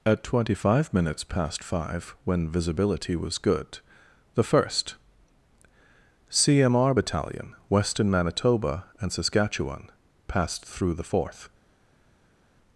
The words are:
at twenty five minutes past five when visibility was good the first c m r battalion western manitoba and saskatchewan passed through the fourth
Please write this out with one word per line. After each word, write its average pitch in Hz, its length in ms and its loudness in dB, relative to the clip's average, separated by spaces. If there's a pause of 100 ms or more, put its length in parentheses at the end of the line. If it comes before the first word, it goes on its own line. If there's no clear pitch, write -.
at 110 200 2
twenty 117 320 0
five 120 400 2
minutes 82 280 0
past - 400 -4
five 85 600 -6
when 87 260 0
visibility 87 640 0
was 82 220 -6
good 76 400 0 (560)
the - 100 2
first - 520 0 (1300)
c 143 360 4
m 123 120 4
r 131 200 4
battalion - 600 -2 (140)
western 101 420 2
manitoba 90 760 0 (160)
and 90 100 -4
saskatchewan 85 800 -2 (380)
passed - 360 -2
through 90 280 -2
the - 160 -8
fourth - 400 -4 (1300)